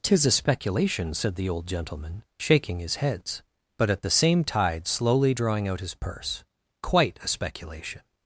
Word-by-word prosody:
"'Tis 190 -8 +5
a 130 - +4
speculation," 140 - +1
said 105 +3 -2
the 95 0 -4
old 85 -1 -5
gentleman, 85 +2 -8 0.2
shaking 140 - +3
his 85 0 -3
heads, 125 -11 -4 0.3
but 115 - +2
at 100 -1 0
the 100 - -4
same 165 - +5
tide 90 - -1
slowly 130 +3 +3
drawing 110 -4 -1
out 95 -1 -4
his 90 -4 -8
purse, - - -7 0.4
"quite - - +2
a - - -13
speculation! - - -5
105 Hz, 165 wpm, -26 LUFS, 90-135 Hz, 0.4 s, Tis